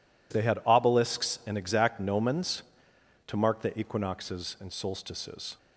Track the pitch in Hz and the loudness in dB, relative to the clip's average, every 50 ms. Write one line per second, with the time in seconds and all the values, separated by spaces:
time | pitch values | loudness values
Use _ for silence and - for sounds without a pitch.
0 | _ _ _ _ _ _ - 110 113 117 104 - - 117 117 123 120 120 123 120 | _ _ _ _ _ _ -2 0 2 2 0 2 6 6 6 8 8 6 6 6
1 | 120 - - - - - - - - 107 104 104 92 90 110 107 113 117 - - | 4 2 -2 -6 -4 -6 -6 -8 -8 -6 -6 -4 -2 0 2 4 4 2 2 -2
2 | 95 98 101 104 113 123 139 175 180 - - - - _ _ _ _ _ _ _ | -2 0 0 2 2 0 0 -2 -4 -4 -6 -8 -10 _ _ _ _ _ _ _
3 | _ _ _ _ _ - - 104 110 110 110 - - 104 - 110 107 - - 110 | _ _ _ _ _ -8 -2 2 2 2 2 0 -4 -4 -4 -4 -8 -4 -4 -4
4 | 101 95 92 - - - 92 90 87 - - _ 98 90 - - - 98 95 - | -4 -4 -6 -8 -8 -10 -10 -8 -8 -10 -12 _ -14 -14 -12 -8 -6 -6 -8 -8
5 | - - 101 - - - - - - - - _ _ _ _ | -10 -12 -12 -12 -12 -14 -14 -14 -14 -14 -14 _ _ _ _